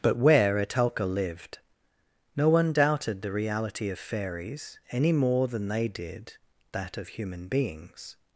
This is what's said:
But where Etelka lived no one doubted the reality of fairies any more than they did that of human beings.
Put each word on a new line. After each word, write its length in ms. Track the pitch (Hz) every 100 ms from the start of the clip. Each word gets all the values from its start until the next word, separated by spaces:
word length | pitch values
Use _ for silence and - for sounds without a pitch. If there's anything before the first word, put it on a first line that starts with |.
But 160 | 117 120
where 380 | 131 147 101
Etelka 500 | 101 101 131 123 -
lived 540 | 95 98 92 85 - - _ _ _ _ _ _ _
no 120 | - 151
one 260 | 165 165
doubted 500 | 151 147 151 - 101
the 100 | 101
reality 580 | 101 107 107 110 - 101
of 80 | 92
fairies 800 | - 110 95 85 92 147 - - _
any 200 | 123 160
more 360 | 156 131 127 127
than 200 | 117 101
they 200 | 110 117
did 460 | 98 82 92 110 - _ _ _
that 260 | 98 95 -
of 120 | 95
human 400 | - 101 90 90
beings. 720 | 135 120 78 87 - - - _